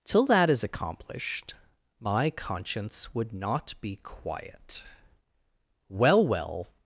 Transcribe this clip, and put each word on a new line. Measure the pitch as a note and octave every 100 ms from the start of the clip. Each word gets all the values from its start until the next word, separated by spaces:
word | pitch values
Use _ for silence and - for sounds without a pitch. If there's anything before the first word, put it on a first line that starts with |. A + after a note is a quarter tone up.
Till | - G3+
that | C4+ G#3 E3+
is | B2+
accomplished | G2+ - E2 E2+ - - - - - - _ _ _ _
my | G#2+ G#2+ D3+
conscience | - - F2+ - A2+ G#2 - -
would | A#2 A2+
not | F#2+ G2 C#3 - -
be | G#2+ G2
Quiet." | - - E2 D#2 - - - - - - _ _ _ _ _ _ _ _ _
"Well, | F#2+ B2+ G3+
well | F3 F2+ D#2 E2+ - _